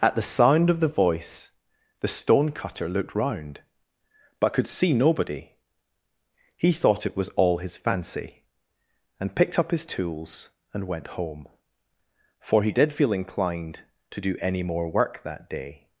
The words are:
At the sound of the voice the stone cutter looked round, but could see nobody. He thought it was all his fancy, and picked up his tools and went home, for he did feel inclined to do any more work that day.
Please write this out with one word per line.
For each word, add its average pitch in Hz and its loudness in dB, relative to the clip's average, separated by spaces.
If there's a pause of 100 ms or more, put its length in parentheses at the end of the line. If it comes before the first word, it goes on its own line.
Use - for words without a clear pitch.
At 107 2
the 110 0
sound 156 4
of 165 -2
the 160 2
voice 87 0 (480)
the - -2
stone 143 2
cutter 92 -6
looked 95 -4
round, 98 -4 (760)
but 107 2
could 123 0
see 180 2
nobody. 117 0 (1040)
He 175 4
thought 113 2
it 101 -4
was 98 -2
all 90 2
his 90 -4
fancy, - -4 (760)
and 95 -4
picked - 2
up 160 -2
his 165 -2
tools 82 -6 (240)
and 95 -4
went 82 -6
home, 76 -8 (920)
for 107 2
he 107 2
did 139 4
feel 131 2
inclined 87 -4 (280)
to - -8
do 95 -2
any 92 -2
more 85 -4
work 107 -2
that - -12
day. 71 -10 (140)